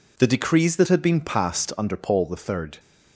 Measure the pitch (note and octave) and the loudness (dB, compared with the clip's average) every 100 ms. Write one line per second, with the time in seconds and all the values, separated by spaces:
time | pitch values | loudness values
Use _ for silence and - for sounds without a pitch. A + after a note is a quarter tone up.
0 | _ _ B2 C3 - E3 E3+ E3 F3+ F3+ | _ _ 2 2 2 2 2 2 2 2
1 | E3+ E3+ - A2 F2 - - - G#2 F2+ | 2 0 0 -2 0 -2 -6 -4 -4 -4
2 | - G2+ E2 F2 - F#2 D#2+ - _ _ | 0 0 0 -6 -6 -6 -8 -14 _ _
3 | _ | _